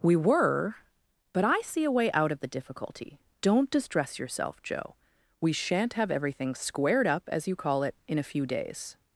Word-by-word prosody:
"We 170 Hz, 0 st, +6 dB
were, 230 Hz, -, +4 dB, 0.6 s
but -, -, +3 dB
I -, -, +4 dB
see 335 Hz, -8 st, -2 dB
a 295 Hz, -, +2 dB
way 245 Hz, -3 st, +3 dB
out 155 Hz, 0 st, +3 dB
of 150 Hz, -, -4 dB
the 135 Hz, -, -6 dB
difficulty. 130 Hz, +1 st, -10 dB, 0.2 s
Don't 240 Hz, +8 st, +5 dB
distress 290 Hz, -2 st, -1 dB
yourself, -, -, -5 dB
Joe; -, -, -6 dB, 0.4 s
we 165 Hz, -1 st, +2 dB
shan't 190 Hz, +10 st, 0 dB
have 220 Hz, -2 st, 0 dB
everything 135 Hz, -2 st, -2 dB
squared 200 Hz, -, +2 dB
up, 150 Hz, +5 st, +1 dB
as 160 Hz, +1 st, -3 dB
you 190 Hz, -, -1 dB
call 140 Hz, -5 st, 0 dB
it 140 Hz, -, -3 dB
in 155 Hz, -, -1 dB
a 145 Hz, -, 0 dB
few 145 Hz, 0 st, -3 dB
days." 130 Hz, 0 st, -6 dB
160 Hz, 190 wpm, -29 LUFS, 140-230 Hz, 0.6 s, We